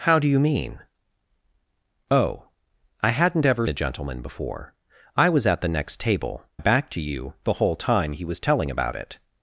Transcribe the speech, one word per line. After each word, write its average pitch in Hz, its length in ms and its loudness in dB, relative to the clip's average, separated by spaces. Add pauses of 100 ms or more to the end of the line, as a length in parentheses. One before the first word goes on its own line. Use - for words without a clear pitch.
"How 165 120 6
do 147 100 2
you 139 120 4
mean?" 139 400 0 (1300)
"Oh, 98 380 2 (560)
I 113 80 2
hadn't 156 340 0
ever 117 220 2
the 76 80 0
gentleman 67 480 -4
before. - 500 -8 (420)
I 160 140 4
was 139 180 4
at 87 140 2
the 85 80 0
next 78 320 -2
table, 73 440 -2 (120)
back 123 340 0
to 87 100 -6
you 67 340 -6 (100)
the 107 100 0
whole 90 220 2
time 87 360 0
he 76 120 -8
was 85 140 -4
telling 107 320 0
about 60 260 -4
it. - 220 -14 (240)